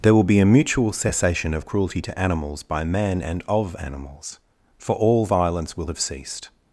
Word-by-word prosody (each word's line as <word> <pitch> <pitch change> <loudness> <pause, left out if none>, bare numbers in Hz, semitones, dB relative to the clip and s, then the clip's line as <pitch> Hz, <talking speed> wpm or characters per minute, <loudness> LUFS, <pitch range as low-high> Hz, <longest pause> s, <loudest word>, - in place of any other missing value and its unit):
There 110 0 +7
will 110 - +7
be 105 -2 +4
a 95 - +6
mutual 120 -1 +4
cessation 85 -3 0
of 80 - -6
cruelty 95 -3 -2
to - - -10
animals 80 -6 -3
by 75 0 -4
man 95 +2 -1
and 85 +1 -6
of 105 -4 -1
animals, 70 0 -12 0.4
for - - -2
all 110 0 +3
violence 85 -5 -1
will - - -7
have - - -9
ceased. 65 -1 -6
90 Hz, 185 wpm, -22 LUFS, 80-105 Hz, 0.4 s, There